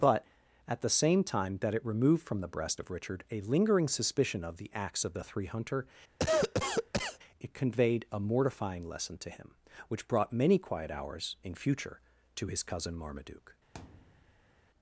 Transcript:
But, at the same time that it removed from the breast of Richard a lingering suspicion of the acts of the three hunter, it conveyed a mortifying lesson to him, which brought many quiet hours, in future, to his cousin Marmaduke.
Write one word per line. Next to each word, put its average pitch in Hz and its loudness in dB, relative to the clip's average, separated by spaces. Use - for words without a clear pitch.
But, 123 6
at 117 -4
the 117 0
same 175 6
time 98 0
that 107 0
it 113 -2
removed 123 4
from 104 -4
the 87 -4
breast 80 -4
of - -10
Richard 90 -8
a 110 -6
lingering 170 4
suspicion 113 0
of 85 -8
the 98 -14
acts 101 -4
of 85 -4
the - -6
three 101 -4
hunter, 113 -6
it - -10
conveyed 117 2
a 107 -4
mortifying 104 0
lesson - -8
to - -12
him, - -16
which - -6
brought 110 2
many 156 6
quiet 80 -4
hours, 71 -8
in 87 -8
future, - -2
to 104 -6
his 92 -4
cousin 85 -4
Marmaduke. 76 -12